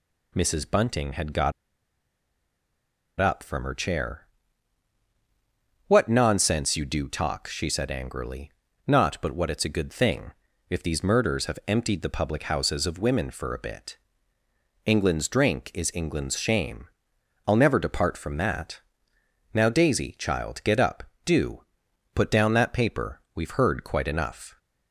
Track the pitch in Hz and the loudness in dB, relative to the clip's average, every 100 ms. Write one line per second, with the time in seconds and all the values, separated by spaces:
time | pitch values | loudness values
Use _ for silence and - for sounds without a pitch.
0 | _ _ _ - 87 80 - 98 120 - | _ _ _ -2 0 -2 0 0 0 -2
1 | 69 69 76 73 73 - _ _ _ _ | -6 -6 -4 0 0 -2 _ _ _ _
2 | _ _ _ _ _ _ _ _ _ _ | _ _ _ _ _ _ _ _ _ _
3 | _ - 95 - - 69 65 67 - 82 | _ 2 2 2 -6 -6 -6 -4 -2 -2
4 | 58 - _ _ _ _ _ _ _ _ | -2 -8 _ _ _ _ _ _ _ _
5 | _ _ _ _ _ _ _ _ _ 202 | _ _ _ _ _ _ _ _ _ 4
6 | - 117 117 98 - 80 69 - 69 76 | 6 4 6 4 2 2 0 -2 -2 -2
7 | 67 - 76 - - - 76 - 69 67 | -4 -2 -4 -4 -10 -6 -4 -2 -4 -6
8 | 64 64 60 65 71 _ _ _ - 139 | -6 -8 -8 -8 -12 _ _ _ 2 4
9 | 82 - 82 71 80 76 80 82 71 - | 2 0 -6 -2 -4 -2 -4 -4 -6 0
10 | 120 62 53 - _ _ _ 90 87 80 | 0 0 -8 -20 _ _ _ -4 -2 0
11 | 92 117 104 69 - 78 - 110 117 92 | 2 2 2 -2 -4 -6 -2 0 0 -2
12 | 76 - 73 76 - 73 65 73 90 82 | -4 -4 -2 -4 -4 -2 -2 -2 -4 0
13 | 113 127 71 - 65 60 60 50 - - | 0 0 -2 -8 -8 -6 -8 -12 -16 -20
14 | _ _ _ _ _ _ _ _ - 110 | _ _ _ _ _ _ _ _ 2 4
15 | 95 80 76 127 139 69 - - 85 87 | 4 2 0 2 2 0 -6 -6 -6 -4
16 | 80 73 67 - - 110 69 55 - _ | -4 -4 -6 -4 0 0 -2 -10 -18 _
17 | _ _ _ _ - 110 143 123 - - | _ _ _ _ 2 4 6 4 -2 0
18 | 87 - 76 73 101 - 82 - _ _ | -2 -2 -6 -2 -2 -4 -10 -16 _ _
19 | _ _ _ _ _ 110 113 120 170 113 | _ _ _ _ _ 2 2 4 2 2
20 | 65 - - 64 57 - - 107 113 - | -4 -6 -4 -2 -4 -4 0 2 2 0
21 | - _ - 160 64 57 _ _ _ _ | -18 _ 2 2 2 -6 _ _ _ _
22 | _ - 104 113 107 113 117 - 117 - | _ -2 2 4 4 4 2 0 -2 -2
23 | 53 - _ - 80 - 117 65 - 76 | -8 -10 _ -8 -4 0 0 0 -2 -2
24 | 69 78 64 - - _ _ _ _ | -2 -2 -4 -8 -20 _ _ _ _